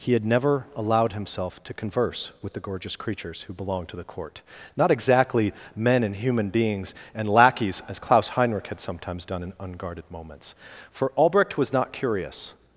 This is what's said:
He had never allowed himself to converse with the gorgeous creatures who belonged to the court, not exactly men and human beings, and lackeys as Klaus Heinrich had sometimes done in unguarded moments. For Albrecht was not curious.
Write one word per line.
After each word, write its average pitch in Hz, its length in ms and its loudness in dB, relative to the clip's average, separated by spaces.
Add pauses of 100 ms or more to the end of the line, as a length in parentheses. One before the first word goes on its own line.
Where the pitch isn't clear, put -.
He 123 120 2
had 110 120 2
never 123 400 2 (100)
allowed 113 380 2
himself 98 500 -6
to - 120 -12
converse 107 560 -2 (100)
with 101 120 -8
the 113 60 -8
gorgeous 95 360 -8
creatures - 480 -8
who - 100 -12
belonged 92 360 -6
to - 60 -12
the 87 80 -10
court, - 380 -12 (340)
not 160 140 4
exactly 123 640 4 (220)
men 120 280 4
and 101 120 -2
human 113 320 0
beings, 104 460 -2 (200)
and 110 140 -4
lackeys 113 580 6
as 101 140 -8
Klaus 113 300 4
Heinrich 117 400 0
had 90 120 -8
sometimes 87 460 -8
done 90 160 -6
in 90 160 -8
unguarded 87 500 -10
moments. 80 460 -14 (380)
For 131 240 -2
Albrecht 175 420 4
was 135 140 0
not 127 200 0
curious. 98 600 -4 (220)